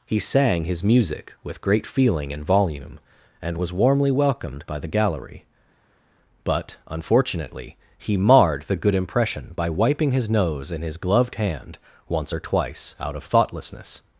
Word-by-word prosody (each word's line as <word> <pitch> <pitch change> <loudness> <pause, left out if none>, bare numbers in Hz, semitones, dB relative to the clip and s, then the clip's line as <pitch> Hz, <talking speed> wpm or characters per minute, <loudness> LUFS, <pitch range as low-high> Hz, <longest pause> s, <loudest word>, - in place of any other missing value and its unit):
He 110 -3 -1
sang 115 -11 +3
his 90 +1 -2
music 110 -6 +2
with - - -10
great 105 +2 +1
feeling 80 - +1
and 75 +1 -8
volume 85 -5 0 0.4
and 85 0 -5
was 90 +1 -4
warmly 135 +8 +3
welcomed 130 - -1
by 75 - -6
the 80 - -8
gallery; 95 -6 -2 1.0
but, - - -2
unfortunately, 80 0 -1 0.2
he 105 -2 -2
marred 95 - +6
the 95 +5 -2
good 100 +4 +1
impression 95 -1 -1
by 85 0 -1
wiping 130 - +1
his 125 -4 0
nose 85 -10 0
in 80 -2 -6
his 80 0 -5
gloved 120 +8 +2
hand 100 - -5 0.3
once - - -3
or - - -3
twice - - -2
out - - -5
of - - -10
thoughtlessness. - - -1
95 Hz, 155 wpm, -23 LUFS, 80-115 Hz, 1.0 s, marred